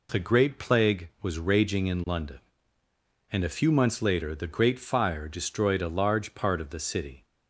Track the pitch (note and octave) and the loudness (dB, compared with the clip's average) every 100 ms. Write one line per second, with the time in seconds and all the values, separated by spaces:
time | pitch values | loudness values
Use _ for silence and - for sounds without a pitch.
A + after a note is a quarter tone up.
0 | _ G#2 F2 A#2 C#3 - - A#2+ G#2+ G2 | _ -4 4 4 4 0 2 4 4 2
1 | E2+ _ F#2+ D#2+ E2 G2+ G2+ G2 F#2+ F2+ | -6 _ -6 -4 2 4 4 0 -2 -2
2 | F2 F2 D2 C2 _ _ _ _ _ _ | -2 -4 -6 -12 _ _ _ _ _ _
3 | _ _ _ G2+ F2 - D#3 D3 B2 - | _ _ _ -2 -2 0 2 4 2 2
4 | G#2+ F2 D#2 D#2 E2+ - A#2 C3 - B2+ | 0 0 -4 -8 -8 0 0 0 -4 0
5 | G2+ D#2 D#2 E2 - - G2+ F#2+ F2 E2+ | 0 -2 -8 -8 -8 -2 0 0 -2 0
6 | G2+ G#2+ G#2 - G2+ F2+ D2+ D#2 - F#2+ | 0 0 -4 -4 -2 -2 -4 -8 -6 -6
7 | C#2+ C2+ _ _ | -6 -14 _ _